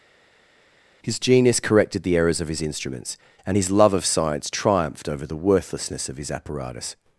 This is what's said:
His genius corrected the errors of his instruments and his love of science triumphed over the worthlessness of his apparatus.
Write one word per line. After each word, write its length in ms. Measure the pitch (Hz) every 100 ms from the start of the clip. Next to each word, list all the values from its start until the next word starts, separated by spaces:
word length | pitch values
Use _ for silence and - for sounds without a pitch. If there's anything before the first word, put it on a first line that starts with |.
| _ _ _ _ _ _ _ _ _ _
His 160 | - 110
genius 400 | - 127 123 113
corrected 460 | - 107 95 95
the 120 | 90 85
errors 240 | 85 82
of 80 | 78
his 140 | 80
instruments 560 | 78 - 67 64 - - _ _
and 140 | - 101
his 140 | 90
love 240 | 98 104
of 100 | 95
science 460 | - - 80 73 -
triumphed 580 | - 107 95 80 - -
over 180 | 73 71
the 100 | 78
worthlessness 760 | 92 95 - 76 - - -
of 80 | 67
his 120 | 71
apparatus. 680 | 67 - 73 64 60 - - _